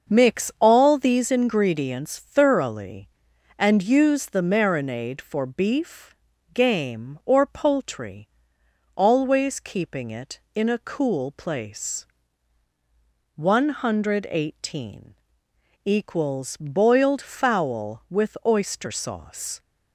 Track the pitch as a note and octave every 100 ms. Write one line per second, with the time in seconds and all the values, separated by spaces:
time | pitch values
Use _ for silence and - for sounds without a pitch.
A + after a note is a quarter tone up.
0 | _ G#3+ B3 - - _ G#3+ A#3 C#4+ D4
1 | B3+ B3 A#3+ B3+ B3 A3 G3+ D3+ C3+ B2+
2 | D3+ - - - C#4+ A3 C3 G#2+ G2 F#2
3 | G2 _ _ _ _ - G#3 G#3+ F#3 C#4
4 | D4+ C#4+ - G3 F3 G#3+ G#3 E3 C#3 A#2+
5 | A#2 C3+ - D3+ C3 C3 G3 C4+ E4+ -
6 | - _ _ _ _ - B3+ F#3+ C3 A2+
7 | B2 D3 - C4 C#4 - D4+ C#4 - -
8 | A2+ G2 G#2+ _ _ _ _ _ _ -
9 | G3 B3+ C4 C4+ C4+ - - G3 E3 C#3
10 | A#2 A2 C3 - _ - A3+ A#3+ - -
11 | C4+ E3 C3 - - C#3+ G#2+ G#2 - -
12 | - _ _ _ _ _ _ _ _ _
13 | _ _ _ - D#3+ A3 D4 C4 A#3+ G#3+
14 | G#3 G#3 F#3+ E3 D3+ _ - D3+ A2+ G2
15 | - _ _ _ _ _ _ _ G3 G#3
16 | - F3 D3 C3+ C3+ - D3+ C#3+ A3 B3
17 | C#4 C#4 - - C4 G#3 C#3+ A#2 G#2 A2
18 | _ F#3 G#3+ - A#3 G#3+ G3 - - -
19 | - F2 D#2 - - - _ _ _